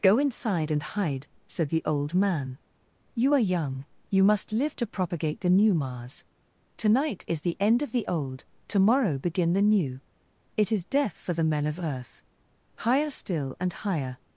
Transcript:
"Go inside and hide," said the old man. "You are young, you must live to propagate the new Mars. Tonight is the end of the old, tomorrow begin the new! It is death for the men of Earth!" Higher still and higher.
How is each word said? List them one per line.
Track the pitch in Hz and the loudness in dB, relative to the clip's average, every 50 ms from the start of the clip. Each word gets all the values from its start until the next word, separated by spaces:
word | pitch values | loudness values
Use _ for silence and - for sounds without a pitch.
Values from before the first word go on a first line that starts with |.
"Go | - 190 208 | 6 4 4
inside | 247 294 285 - - - 226 190 170 156 151 | 4 2 0 -2 -2 -2 0 0 0 0 0
and | 151 147 | -2 -2
hide," | - - - 208 196 156 139 131 - _ _ - _ | -2 -4 -4 -2 -2 -2 -2 -4 -8 _ _ -20 _
said | - - - 165 143 | -8 -4 -2 -2 0
the | 165 160 - | 0 -2 0
old | 170 151 143 143 151 170 | 0 -2 -2 -2 0 0
man. | 180 202 202 180 147 135 131 127 - _ _ _ _ _ _ _ _ _ _ _ | 0 0 0 -2 -2 -4 -6 -10 -12 _ _ _ _ _ _ _ _ _ _ _
"You | 233 240 277 294 | -2 0 2 2
are | 269 | 2
young, | 226 180 180 170 156 135 131 131 139 _ - - - _ | 2 2 0 0 -2 -2 -4 -6 -10 _ -20 -20 -8 _
you | - 190 190 | 2 4 4
must | 202 208 202 - - | 4 4 2 -2 -4
live | 214 226 277 302 - | -2 -2 -2 -2 -2
to | - 240 | -4 -6
propagate | - - - 185 - 175 156 - 151 151 - | -6 -2 -4 -4 -4 -2 -2 -2 -4 -4 -2
the | - 180 | 0 2
new | 180 196 214 220 185 | 4 4 4 4 2
Mars. | 160 143 131 123 120 120 131 - - - _ _ _ _ _ _ _ _ _ _ | 2 0 -2 -6 -8 -10 -10 -12 -14 -16 _ _ _ _ _ _ _ _ _ _
Tonight | - - 214 214 254 302 311 208 - - | -2 2 2 2 2 2 -2 -4 -8 -4
is | - 165 156 | -6 -6 -2
the | - 175 - _ | -2 -4 -2 _
end | 196 214 226 240 | 2 2 2 2
of | 294 226 | 0 -2
the | - 247 - | -2 -4 -2
old, | - 180 160 139 131 131 - - _ _ _ _ | 0 -2 -2 -2 -4 -6 -10 -14 _ _ _ _
tomorrow | - - 185 190 208 240 277 254 180 139 | -2 2 2 4 4 4 4 2 0 -2
begin | 135 - 175 - - 170 165 175 | 0 -2 -2 0 0 0 2 2
the | 196 202 | 2 2
new! | 208 214 202 156 131 127 135 _ _ _ _ _ _ _ _ _ _ _ | 2 2 2 0 -2 -6 -10 _ _ _ _ _ _ _ _ _ _ _
It | - 214 - | -2 0 0
is | 226 196 170 | 0 -2 -2
death | _ - 285 285 202 - | _ 0 0 0 0 -6
for | - - - 170 | -8 -6 -4 0
the | 170 160 | 0 0
men | 160 156 147 147 | 2 2 0 0
of | 151 151 180 | -2 -4 -2
Earth!" | 180 156 135 127 131 - - - _ _ _ _ _ _ _ _ _ _ _ | -4 -4 -4 -4 -8 -12 -18 -20 _ _ _ _ _ _ _ _ _ _ _
Higher | - - 226 254 277 302 302 | -4 -2 0 0 2 0 -2
still | - - - - 180 151 139 135 - _ | -4 -6 -4 -2 -2 -2 -2 -4 -4 _
and | 185 180 - | -4 -4 -4
higher. | - - 208 180 151 135 127 131 _ _ _ _ | -4 -4 -2 0 0 -2 -4 -6 _ _ _ _